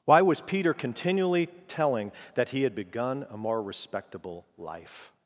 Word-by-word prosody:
Why 155 Hz, +4 st, +10 dB
was 190 Hz, -, +4 dB
Peter 190 Hz, -4 st, +1 dB
continually 175 Hz, -, +1 dB, 0.2 s
telling 130 Hz, -, 0 dB, 0.2 s
that 125 Hz, -, +1 dB
he 135 Hz, +1 st, -1 dB
had 135 Hz, -, +2 dB
begun 120 Hz, +7 st, -4 dB
a 105 Hz, -, -13 dB
more 110 Hz, +1 st, -1 dB
respectable 90 Hz, -3 st, -9 dB
life? -, -, -14 dB
130 Hz, 150 wpm, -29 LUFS, 110-170 Hz, 0.2 s, Why